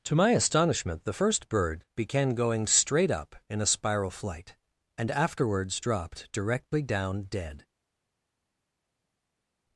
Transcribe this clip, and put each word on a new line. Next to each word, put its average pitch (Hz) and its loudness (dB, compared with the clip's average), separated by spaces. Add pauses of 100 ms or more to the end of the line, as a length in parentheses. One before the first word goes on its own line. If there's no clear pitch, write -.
To 147 0
my 190 6
astonishment 156 2
the 104 -2
first - 0
bird 85 0 (100)
began 131 0
going 113 0
straight 156 4
up 80 -4 (140)
in 107 -2
a 104 0
spiral 104 0
flight 87 -10 (420)
and 113 -4
afterwards 107 -2
dropped 95 -4
directly 123 -2
down 101 -2
dead. 82 -8 (2000)